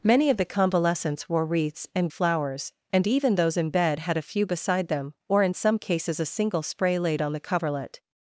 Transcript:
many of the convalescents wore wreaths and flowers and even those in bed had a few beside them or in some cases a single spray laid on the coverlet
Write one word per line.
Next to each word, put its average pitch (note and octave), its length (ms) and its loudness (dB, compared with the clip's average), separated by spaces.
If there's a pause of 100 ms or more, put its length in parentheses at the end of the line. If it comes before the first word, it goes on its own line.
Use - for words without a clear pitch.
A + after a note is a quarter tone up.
many C4+ 280 4
of A3+ 60 2
the F#3 80 0
convalescents E3+ 840 0
wore E3 160 0
wreaths D#3 480 -2
and F3+ 180 0
flowers D#3 640 -2 (200)
and F#3+ 140 2
even B3+ 280 2
those E3+ 220 2
in D#3+ 140 0
bed D#3 300 0
had D#3+ 180 -2
a D3+ 40 -2
few G#3 220 -2
beside F#3 440 -2
them C#3+ 260 -4 (120)
or G3+ 160 4
in F#3 120 2
some G#3+ 240 2
cases E3 420 -2
a D#3 60 0
single G#3+ 340 -2
spray F3+ 380 -2
laid D#3 240 0
on D3 100 -2
the D3+ 80 -4
coverlet D3 600 -4 (220)